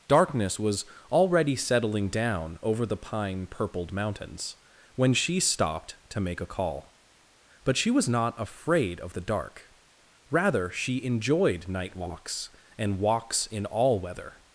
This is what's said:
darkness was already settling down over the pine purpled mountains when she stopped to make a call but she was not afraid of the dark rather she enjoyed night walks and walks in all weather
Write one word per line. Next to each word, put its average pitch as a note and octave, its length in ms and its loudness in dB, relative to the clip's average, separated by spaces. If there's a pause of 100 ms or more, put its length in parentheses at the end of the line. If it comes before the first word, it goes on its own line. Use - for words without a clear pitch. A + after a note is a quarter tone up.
darkness C#3 520 4
was G#2+ 260 0 (260)
already E3 440 4
settling G#2+ 540 2
down F2+ 520 -2
over A2+ 240 0
the G#2 120 -2
pine F#2+ 480 -4
purpled F2+ 480 -6
mountains G2+ 640 -6 (380)
when C3 180 4
she F3 260 0
stopped - 560 -2 (140)
to G#2 100 -6
make F2 200 -4
a F#2 60 -4
call - 580 -6 (600)
but C3+ 120 2
she - 140 0
was B3 180 4
not A#2 320 0
afraid A2+ 600 -2
of E2+ 160 -12
the - 60 -6
dark F2+ 540 -6 (560)
rather D3 400 2
she B2+ 320 -4
enjoyed A#2+ 680 2
night F#2+ 280 -6
walks - 540 -8 (280)
and G2+ 220 -2
walks A2 460 0
in G#2+ 200 -6
all A2+ 340 2
weather - 380 -10 (160)